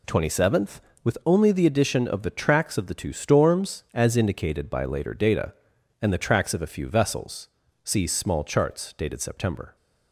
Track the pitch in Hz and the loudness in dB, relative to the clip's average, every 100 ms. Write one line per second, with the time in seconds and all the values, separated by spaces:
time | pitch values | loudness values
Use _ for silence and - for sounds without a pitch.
0 | - 95 78 - 92 170 202 - _ _ | 0 0 0 2 2 2 -2 -10 _ _
1 | 120 - 160 190 214 185 170 139 139 131 | -4 -2 2 4 4 4 2 2 0 0
2 | 123 98 101 - - 151 160 - 92 85 | 0 -2 -4 -4 0 2 0 -6 -6 -8
3 | 73 - - 143 156 175 196 - _ - | -8 -10 4 6 6 2 -2 -10 _ 2
4 | 120 120 107 92 82 76 71 65 65 71 | 2 4 2 0 -2 -4 -4 -4 -2 -4
5 | 71 58 107 92 - - _ _ _ _ | -6 0 2 2 -2 -10 _ _ _ _
6 | 107 90 - 107 - 87 80 - 65 110 | -2 -2 2 0 2 -4 -6 -8 -2 0
7 | 113 - - - - _ _ _ - 107 | 0 -4 -10 -16 -18 _ _ _ -4 -2
8 | 85 - 104 80 73 - 82 - - - | -2 -2 -2 -2 0 -2 -2 -6 -16 -8
9 | 76 62 - - 95 76 - _ _ _ | -8 -6 -10 -6 -6 -6 -12 _ _ _
10 | _ | _